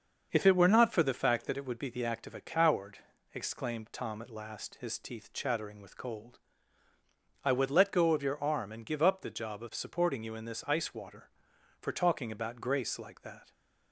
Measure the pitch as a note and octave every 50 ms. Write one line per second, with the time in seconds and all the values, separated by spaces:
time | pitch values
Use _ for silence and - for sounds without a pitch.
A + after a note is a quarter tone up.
0 | _ _ _ _ _ _ - D#3+ - G3 F#3+ F3+ F3 F3+ G#3 A3+ A#3+ A3 - -
1 | D3+ C3+ B2 - - B2+ A#2+ A2+ - - A#2 C3+ C#3 C3 A#2+ A#2 C#3+ B2+ - B2
2 | A#2+ A#2 A#2 - - - G#2 G#2+ _ - - D#3+ E3 E3 B2+ G2+ G2 G#2 G#2 -
3 | - _ _ _ _ _ - B2 A2+ - - - C#3 A#2+ A#2 A2+ G#2+ - - -
4 | B2+ A2+ G#2+ G#2+ A2+ G#2 A2+ G#2+ G#2+ A2 A2 G#2 - - - - C3+ A2+ - -
5 | - - B2+ A2 - - _ - - C3+ A#2+ G#2+ G#2+ G#2 G#2 G#2 G2+ F#2 - -
6 | - B2+ A2+ G#2+ G#2+ B2 B2 _ _ _ _ _ _ _ _ _ _ _ _ _
7 | _ _ _ _ _ _ _ _ - C#3 C3 B2+ C3+ B2 C#3 E3+ G3 G3 - F#3
8 | E3+ E3 D#3+ C#3+ C#3 C3+ C3+ - C#3+ D3 D#3 C3 G#2 G2+ G#2+ A#2 A2 - D#3 C#3
9 | D3+ F#3 F#3 - - A#2+ G2+ - A2+ A2 G#2+ G2+ A#2 A2+ - - - A#2 - -
10 | F3 E3+ C#3+ A2+ A2 A2 A2 A2 A2+ A#2 A2+ - - - D3 E3 - - - A2+
11 | G2 F2+ F#2+ G#2+ - _ _ _ _ _ _ _ _ _ _ _ - C#3+ - -
12 | F3+ F3 D#3+ - B2+ A2 A2 G2+ A2 A2+ B2 A#2+ A2+ B2 C#3 C#3+ A2+ - - -
13 | G#2+ G#2 F#2+ - - A2+ G#2 A2 - - _ _ _ _ _ _ _ _